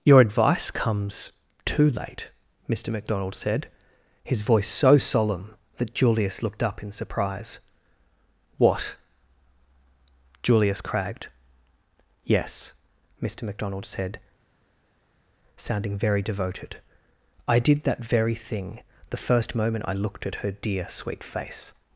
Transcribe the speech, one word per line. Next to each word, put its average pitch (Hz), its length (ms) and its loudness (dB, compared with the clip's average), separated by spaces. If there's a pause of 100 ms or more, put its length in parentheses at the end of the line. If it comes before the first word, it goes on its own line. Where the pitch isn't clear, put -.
"Your 139 180 10
advice 117 500 2
comes 101 580 -4 (340)
too 147 280 4
late," - 400 -8 (360)
Mister 113 240 -2
Macdonald 98 440 -4
said, 110 320 -2 (560)
his 107 180 -2
voice 107 260 2
so 143 300 6
solemn 107 560 0 (240)
that 117 160 -6
Julius 113 480 0
looked - 220 -4
up 104 180 -4
in 104 100 -8
surprise. 101 680 -4 (1000)
"What!" - 380 2 (1500)
Julius 107 380 2
cragged. 101 460 -6 (960)
"Yes," - 500 -2 (460)
Mister 113 260 -6
Macdonald 98 400 -6
said, 98 340 -6 (1400)
sounding 101 400 -4
very 101 260 2
devoted, 98 560 -6 (680)
"I 120 140 4
did 147 240 4
that 123 200 -2
very 113 300 0
thing 95 480 -8 (280)
the - 120 -8
first 120 320 2
moment 113 320 0
I 95 60 -4
looked 98 340 -4
at - 160 -6
her 104 80 -2
dear, 95 380 -4
sweet - 340 -4
face." - 480 -10 (240)